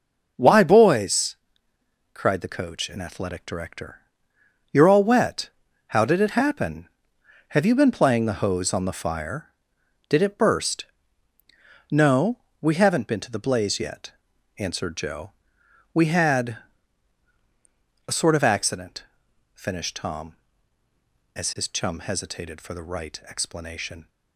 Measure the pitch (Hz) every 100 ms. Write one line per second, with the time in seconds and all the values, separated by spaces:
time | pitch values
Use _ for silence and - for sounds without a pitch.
0 | _ _ _ - 127 208 160 208 214 120
1 | 95 - - - _ _ _ _ _ _
2 | _ - 110 95 92 - 87 85 - -
3 | 85 - 90 87 - 87 82 - 80 -
4 | _ _ _ _ _ _ _ 139 170 202
5 | 202 247 117 - - _ _ _ _ 110
6 | 110 175 208 - 285 285 87 78 87 _
7 | _ _ _ _ _ 151 180 247 285 -
8 | 143 117 113 101 104 90 92 98 92 -
9 | 82 82 78 131 - _ _ _ _ _
10 | _ 151 196 202 208 82 - - - _
11 | _ _ _ _ _ _ _ - _ 151
12 | 147 131 190 247 _ _ 151 160 202 175
13 | 110 104 - 110 135 123 101 - 76 -
14 | - _ _ _ _ - 98 - 90 82
15 | 78 76 85 _ _ _ _ _ _ 165
16 | 165 175 160 131 120 113 _ _ _ _
17 | _ _ _ _ _ _ _ _ _ _
18 | - - 165 156 131 101 - 92 90 -
19 | _ _ _ _ _ _ - 90 - -
20 | 98 78 80 _ _ _ _ _ _ _
21 | _ _ _ - 90 - - - 98 82
22 | - 95 90 - 85 80 - 87 85 90
23 | 78 - - - - 87 82 82 - 85
24 | 78 _ _